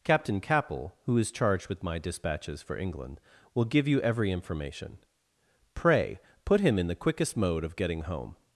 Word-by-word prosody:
Captain 155 - +3
Capel, 145 -7 0
who 120 -2 +2
is 110 -1 +2
charged 100 -6 +1
with 100 -1 -6
my 85 -2 -3
dispatches 85 -2 -5
for - - -7
England, 75 -8 -8 0.3
will 120 - +2
give 145 +5 +3
you 140 -2 +4
every 115 -4 +1
information. 90 -6 -7 0.8
Pray, - - +4 0.2
put 205 - +5
him 165 - +4
in 90 - 0
the 85 - -2
quickest 160 -1 0
mode 85 -3 +1
of 80 +1 -7
getting 85 -4 -2
home. 80 - -8
95 Hz, 175 wpm, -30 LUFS, 85-120 Hz, 0.8 s, put